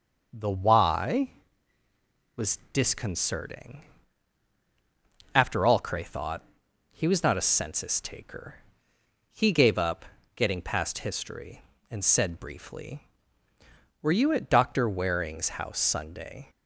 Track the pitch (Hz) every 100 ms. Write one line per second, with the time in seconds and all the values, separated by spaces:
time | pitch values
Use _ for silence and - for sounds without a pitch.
0 | _ _ _ 117 104 95 101 110 87 82
1 | 98 240 262 - _ _ _ _ _ _
2 | _ _ _ - 107 - - 139 123 -
3 | 107 85 - 82 85 - - 143 - -
4 | _ _ _ _ _ _ _ _ _ _
5 | _ _ - 135 123 104 101 120 - 85
6 | - 69 76 82 - _ _ _ _ -
7 | 160 185 147 92 - - 78 - - -
8 | - - - - - - - _ _ _
9 | _ _ _ - 220 160 120 104 85 85
10 | - - _ - 110 90 - 98 85 -
11 | 107 - - 80 80 - - _ _ 107
12 | - - 95 85 71 71 - 50 - 147
13 | _ _ _ _ _ _ - - _ _
14 | 151 185 285 320 - 123 123 - 120 92
15 | 92 87 80 80 - - - - - 80
16 | 78 - 85 120 143 _